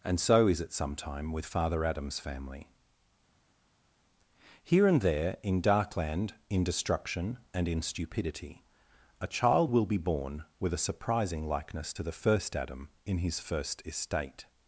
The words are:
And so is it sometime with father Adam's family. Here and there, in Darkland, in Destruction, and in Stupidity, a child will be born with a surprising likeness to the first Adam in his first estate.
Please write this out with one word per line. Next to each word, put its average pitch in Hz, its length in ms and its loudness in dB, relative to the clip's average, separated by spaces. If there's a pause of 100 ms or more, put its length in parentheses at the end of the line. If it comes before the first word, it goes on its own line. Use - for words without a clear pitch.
And 90 160 0
so 113 280 6
is 82 140 2
it 80 120 -8
sometime 71 580 -6
with 80 140 -4
father 82 400 0
Adam's 71 340 -4
family. 67 500 -10 (1900)
Here 190 240 6
and 170 160 6
there, 82 400 2
in 92 180 2
Darkland, 98 720 2 (160)
in 92 160 2
Destruction, 90 760 -2 (140)
and 87 160 0
in 82 140 0
Stupidity, - 840 -8 (560)
a - 80 -6
child 139 440 2
will 117 180 4
be 104 100 2
born 78 480 -2 (140)
with 90 140 0
a 85 40 -2
surprising 87 680 -2
likeness 73 460 -4
to - 100 -8
the 82 100 -4
first - 440 2
Adam 65 340 -8 (160)
in 95 120 0
his 87 200 0
first - 480 -4
estate. - 600 -6 (200)